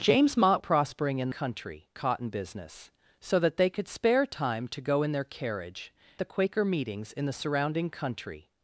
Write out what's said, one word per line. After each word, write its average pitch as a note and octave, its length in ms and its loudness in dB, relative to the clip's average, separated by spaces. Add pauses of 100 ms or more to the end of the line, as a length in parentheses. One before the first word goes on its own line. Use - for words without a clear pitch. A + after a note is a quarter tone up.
James C#4 340 4
Mott F#3+ 280 4
prospering C#3+ 600 0
in B2+ 120 -2
country A#2 680 -8
cotton B2 300 -2
business, G2 640 -8 (300)
so F#3+ 180 2
that E3 160 2
they F#3 140 4
could - 180 -4
spare B3+ 380 2
time B2 420 -2
to - 140 -10
go C#3+ 220 2
in D3+ 100 0
their C#3 100 -2
carriage G2 720 -8 (240)
the F3+ 80 -4
Quaker G3 400 0
meetings A2 480 -2
in C#3+ 100 -4
the C#3 80 0
surrounding D3+ 580 0
country. G#2 600 -8 (140)